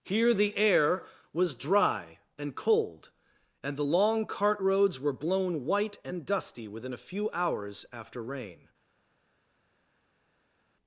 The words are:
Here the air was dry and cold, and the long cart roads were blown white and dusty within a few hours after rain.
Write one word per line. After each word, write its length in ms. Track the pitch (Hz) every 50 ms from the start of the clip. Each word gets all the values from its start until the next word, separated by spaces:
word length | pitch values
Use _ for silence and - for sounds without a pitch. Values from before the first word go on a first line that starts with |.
| _
Here 300 | - 190 220 226 240 233
the 240 | 185 208 208 202
air 460 | 202 214 214 190 160 151 151 180 185 - - - - _ _
was 220 | - 160 185 165 131
dry 640 | - - 147 196 202 185 147 117 101 87 82 82 _ _ _ _
and 180 | - 147 147 -
cold, 560 | - - 220 220 170 123 90 82 78 - - _ _ _ _ _ _ _ _ _ _
and 160 | - 139 143
the 80 | 131 147
long 420 | 143 160 180 202 220 226 220 214
cart 340 | 220 - - 202 208 208 202
roads 400 | 190 190 190 196 202 196 151 127
were 120 | 135 143
blown 540 | 131 110 143 165 185 190 190 185 175 151 123
white 340 | 143 190 202 214 214 - - -
and 220 | - 185 180 135
dusty 420 | - 202 180 - - - - 110 104
within 240 | 101 113 117 127
a 160 | 127 - - -
few 220 | 185 202 208 214
hours 540 | - 170 180 165 127 107 101 101 101 - - - -
after 280 | 120 110 - - 123
rain. 460 | 113 120 139 135 117 95 85 76 73 _ _ _ _ _ _ _ _ _ _ _ _ _ _ _ _ _ _ _ _ _ _ _ _ _ _ _ _ _ _ _ _ _ _ _ _ _ _ _ _ _ _ _ _